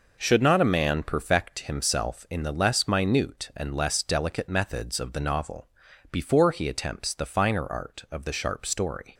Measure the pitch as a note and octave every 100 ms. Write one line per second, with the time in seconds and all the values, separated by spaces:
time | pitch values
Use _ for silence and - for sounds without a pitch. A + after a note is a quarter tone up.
0 | _ _ - A#2 C3+ F#3 C#3+ F2 D2+ D2+
1 | - D2+ - F2 - - - C#2+ - C#2
2 | A#1 - - E2+ D2+ D2 G2+ B2 - G2
3 | F#2+ C3 - - - - C#2+ C#2 D2 -
4 | - D2 D#2+ - - F#2 F#2+ A#1+ A#1+ -
5 | B1+ D2 D2 D2+ D2+ - _ _ - -
6 | - F2+ - C#3+ E3+ - D2 - C#2 -
7 | - - D2+ - G#2 G#2 B1+ A#1 - -
8 | - D2 C#2+ D2+ - - - - F2+ A#1
9 | -